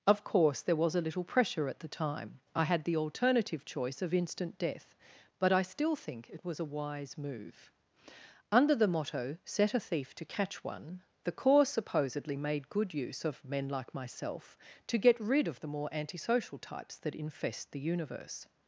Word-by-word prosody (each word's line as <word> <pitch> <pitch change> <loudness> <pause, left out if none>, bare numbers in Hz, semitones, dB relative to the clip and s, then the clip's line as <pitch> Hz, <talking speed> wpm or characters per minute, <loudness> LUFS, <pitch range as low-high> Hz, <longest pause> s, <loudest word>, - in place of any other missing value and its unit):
Of 205 0 +7
course 155 -8 +4
there 170 - +3
was 165 +2 +2
a 175 - +4
little 165 +2 -2
pressure 175 - +2
at - - -6
the 160 - -9
time. 150 -3 -5 0.2
I 165 - +4
had 160 -1 +2
the 170 - +1
alternative 170 - +2
choice 130 +2 -4
of 180 -2 -2
instant 180 0 -1
death. 170 -5 -4 0.4
But 185 0 +5
I 185 0 +6
still 295 - 0
think 120 - -10
it 160 +1 -14
was 170 -4 -4
a 165 - -1
wise 145 -1 -6
move. 140 -8 -9 0.8
Under 285 +7 +8
the 220 -4 +5
motto 150 -4 -2
"Set 210 +2 +2
a - - +5
thief 160 - -4
to 165 - -9
catch 195 +5 -3
one," 180 +3 -9 0.2
the 175 - -1
Corps 285 +2 +7
supposedly 145 - -1
made 145 -1 -2
good 205 -3 -1
use 145 +1 -4
of 150 -5 -3
men 140 0 -3
like 135 -2 -5
myself 130 -2 -7 0.3
to 235 - +2
get 240 +2 +7
rid 260 +7 +3
of 130 -7 -7
the 155 - -9
more 150 0 -4
antisocial 170 +10 -1
types - - -10
that - - -4
infest 155 -1 -6
the 140 - -6
universe. 165 -1 -4
165 Hz, 185 wpm, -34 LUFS, 145-200 Hz, 0.8 s, Under